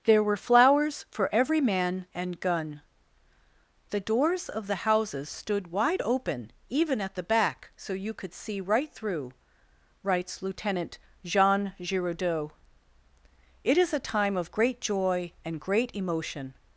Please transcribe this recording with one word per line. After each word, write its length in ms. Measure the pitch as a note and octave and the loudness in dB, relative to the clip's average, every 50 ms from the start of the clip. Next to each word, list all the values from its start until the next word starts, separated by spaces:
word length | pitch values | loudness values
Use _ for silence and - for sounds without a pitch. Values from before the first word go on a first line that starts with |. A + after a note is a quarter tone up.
| _ | _
There 180 | - A3 G#3+ G#3 | 6 6 6 4
were 140 | G#3 G#3 | 2 -2
flowers 680 | G3+ - - A#3+ A#3+ B3 C4+ C#4+ D4 D4 D4+ C#4+ - - _ | -4 2 6 6 8 8 8 6 4 2 -2 -4 -8 -14 _
for 180 | - - G3+ - | -4 -4 -2 0
every 280 | - A3+ C4 B3+ D#4 D#4 | 2 2 2 2 2 2
man 460 | C#4+ A3+ G3 F#3 F3+ F3+ F#3 F#3 F3+ _ _ | 2 2 2 2 0 0 -2 -4 -8 _ _
and 260 | F3 F3+ F3+ F3+ - | -6 -6 -6 -6 -4
gun. 420 | - F#3 F3 E3 D#3 D#3 D3 D3 _ _ _ _ _ _ _ _ _ _ _ _ _ _ _ _ _ _ _ _ _ _ | -2 -2 0 0 -2 -6 -10 -12 _ _ _ _ _ _ _ _ _ _ _ _ _ _ _ _ _ _ _ _ _ _
The 100 | - G#3+ | -6 -4
doors 480 | F#3+ - A3 A#3+ C#4+ E4 F4+ F4 - | -2 0 2 2 2 2 0 -2 -4
of 200 | - - A3 G3+ | -8 -8 -8 -4
the 80 | F#3+ G3+ F3+ - | -4 -4 -2 2
houses 420 | A3 A3 A3 A3 G#3 - C3+ D3 | 2 2 2 2 -2 -6 -8 -8
stood 440 | - - - - - G#3 G3+ F#3 E3+ | -8 -12 -12 -4 -2 -2 -2 -4 -4
wide 300 | E3 F#3+ A3+ D4 F#4 F4+ | -2 0 0 0 0 -2
open, 500 | - G#3+ B3 C4 - - C#3 B2 A2+ - _ _ _ _ | 0 0 0 0 0 -4 -6 -6 -8 -12 _ _ _ _
even 320 | A3+ C#4+ E4 D#4 C#4 G#3+ | -2 0 0 0 0 -2
at 140 | G3 F#3+ _ | -2 -4 _
the 80 | - - | -8 -2
back, 460 | - A3 A3+ G3+ D#3+ C3 _ - - _ | 0 2 2 2 0 -2 _ -18 -20 _
so 180 | - - - F#3+ | -16 -8 -8 -6
you 200 | F#3+ F#3+ G#3+ A3 | -6 -4 -6 -8
could 200 | - - F3 - | -8 -10 -12 -12
see 260 | - - - G#3 G3 | -12 -8 -6 -6 -6
right 340 | F#3 F3+ G#3 B3 D4+ D4+ _ | -2 0 0 0 0 -4 _
through, 380 | - A3 G#3+ F3+ D#3 C3+ B2 - _ _ _ _ _ _ _ _ _ _ _ _ _ - | -8 -6 -4 -4 -4 -6 -8 -12 _ _ _ _ _ _ _ _ _ _ _ _ _ -2
writes 380 | G3 F#3 F3+ F3+ - - - | 0 0 0 -2 -6 -10 -6
Lieutenant 560 | G3 F#3+ F#3+ - - G#3+ F#3+ F3+ E3+ - - - _ _ _ _ - | -6 -6 -6 -4 -4 -2 -2 -2 -4 -4 -8 -18 _ _ _ _ -12
Jean 500 | F3 - G3+ F#3+ G3 G3 G3+ G3+ G3 - - | 0 4 4 6 6 4 2 0 -4 -6 -8
Giraudoux. 720 | F3+ E3+ F#3+ F#3 F3+ F3 E3+ D#3+ F#3 F3 E3 D#3+ D3+ D3+ - _ _ _ _ _ _ _ _ _ _ _ _ _ _ _ _ _ _ _ _ _ - | -6 -4 -2 -2 -2 -2 -2 -2 -2 0 0 0 -4 -6 -10 _ _ _ _ _ _ _ _ _ _ _ _ _ _ _ _ _ _ _ _ _ 0
It 140 | A3 C#4+ | 2 4
is 140 | F4 F4+ - | 4 4 4
a 80 | - C#4 | 0 -4
time 380 | - - - G#3+ G3+ G3+ G3+ | -4 -2 0 0 2 2 0
of 140 | F#3 E3+ - | -2 -4 -2
great 280 | - G#3+ A3+ B3+ A#3+ - | 0 2 2 2 0 -2
joy 500 | - - G#3 F#3+ F#3+ F#3 F3+ F3+ F3 E3 _ - - | -4 -2 0 0 2 0 0 0 -2 -6 _ -12 -8
and 160 | E3 E3 D3+ | -8 -8 -6
great 300 | - - G3 A3 B3+ A#3+ - | -2 0 0 0 0 0 -4
emotion. 600 | G#3 F#3 F3+ E3 E3 D#3+ - - D3 C3+ C3 C3+ _ _ _ _ | -6 -4 -2 -2 -2 -4 -6 -8 -8 -10 -10 -12 _ _ _ _